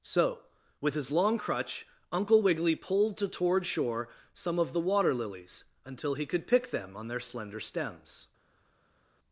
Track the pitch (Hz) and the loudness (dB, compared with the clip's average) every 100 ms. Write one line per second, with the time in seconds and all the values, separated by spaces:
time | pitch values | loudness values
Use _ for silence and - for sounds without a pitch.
0 | - 180 143 92 - _ _ _ 147 151 | 0 2 2 0 -14 _ _ _ -2 0
1 | 123 156 202 226 - 127 127 - - _ | 0 2 2 0 0 -2 -2 -6 -10 _
2 | _ 180 208 220 196 160 170 160 - 196 | _ -4 4 6 6 4 2 0 0 2
3 | 220 - 196 - 175 185 185 - 127 117 | 2 0 -4 0 2 2 0 0 0 -2
4 | 117 - - - 180 170 156 165 175 202 | -4 -12 -16 -6 -2 0 2 0 2 2
5 | 180 123 110 95 90 - - _ 135 131 | 4 2 -2 -6 -8 -10 -10 _ -12 -6
6 | 147 139 147 175 175 240 - 123 95 98 | -4 -2 -2 -4 2 2 2 -6 -6 -10
7 | 113 120 - 120 104 104 - 170 135 85 | -6 -6 -6 -6 -8 -6 -6 -4 -6 -10
8 | - - - _ _ _ _ _ _ _ | -16 -18 -18 _ _ _ _ _ _ _
9 | _ _ _ | _ _ _